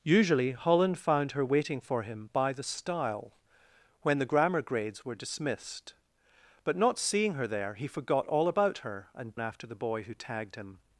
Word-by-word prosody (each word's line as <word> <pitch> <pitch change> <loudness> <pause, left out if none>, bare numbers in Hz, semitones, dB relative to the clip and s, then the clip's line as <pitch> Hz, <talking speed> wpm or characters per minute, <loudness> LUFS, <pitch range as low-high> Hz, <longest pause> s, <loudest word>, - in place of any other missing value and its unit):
Usually, 160 - +5
Holland 170 +7 +4
found 145 -4 +2
her 140 0 +1
waiting 145 0 +1
for 120 -4 -2
him 110 -1 -11
by 135 0 +2
the 140 - -9
stile 160 - -4 0.7
when 145 -1 +3
the 135 - +1
grammar 155 +4 +4
grades 110 -5 -4
were - - -7
dismissed, - - -6 0.7
but - - 0
not 240 +5 +4
seeing 210 -4 +2
her 125 -5 -3
there, 105 -1 -4
he 140 +7 -7
forgot 135 -2 -1
all 155 +2 +3
about 200 +2 +3
her, 100 -5 -9
and 115 -4 -12
after 115 +1 -6
the 115 - -12
boy 110 -2 -3
who 115 -2 -12
tagged 110 -3 -8
him. 95 -4 -14
135 Hz, 180 wpm, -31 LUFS, 110-160 Hz, 0.7 s, Usually